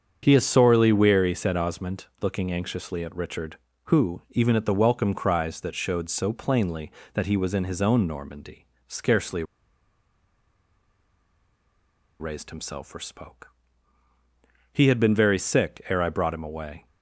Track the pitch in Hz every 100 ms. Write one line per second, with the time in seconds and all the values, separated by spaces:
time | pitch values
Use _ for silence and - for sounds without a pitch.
0 | _ _ - 139 - 135 123 117 113 107
1 | 104 98 90 87 101 87 85 82 90 95
2 | - _ 98 - 92 87 87 90 - 87
3 | 85 90 85 - 80 - _ _ - 160
4 | 98 87 _ - 120 113 110 98 113 123
5 | 104 92 98 85 80 - 87 - - 87
6 | 82 - 98 113 - 131 95 80 78 -
7 | - - 92 101 92 95 92 90 101 123
8 | 87 73 71 71 - - _ _ _ -
9 | - 110 - 90 80 _ _ _ _ _
10 | _ _ _ _ _ _ _ _ _ _
11 | _ _ _ _ _ _ _ _ _ _
12 | _ _ 78 76 - 78 - 71 69 -
13 | - - 76 _ - _ _ _ _ _
14 | _ _ _ _ _ _ _ - 139 120
15 | 110 107 104 95 - 139 92 - - 92
16 | 85 85 82 80 78 80 76 73 _ _